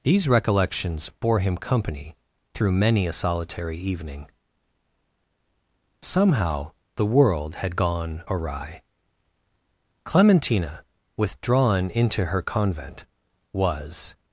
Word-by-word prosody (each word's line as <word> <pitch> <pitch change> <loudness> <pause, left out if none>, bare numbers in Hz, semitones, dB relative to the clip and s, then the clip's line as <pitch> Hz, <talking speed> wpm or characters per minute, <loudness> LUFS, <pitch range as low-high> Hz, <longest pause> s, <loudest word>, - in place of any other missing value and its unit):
These 180 +4 +3
recollections 95 - +1
bore 115 -2 +2
him 95 -2 -1
company 85 - -4 0.4
through 105 -4 0
many 100 +1 +3
a 85 - -4
solitary 85 -1 -2
evening. 80 -6 -7 1.8
Somehow 95 - +1 0.2
the 105 - 0
world 100 - +3
had 95 -2 -5
gone 85 -2 -2
awry. 80 -6 -6 1.2
Clementina, 140 - +4 0.3
withdrawn 105 -2 +1
into 115 -5 +1
her 95 +2 -2
convent, 95 -5 -4 0.5
was 85 -5 -3
95 Hz, 90 wpm, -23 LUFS, 80-115 Hz, 1.8 s, Clementina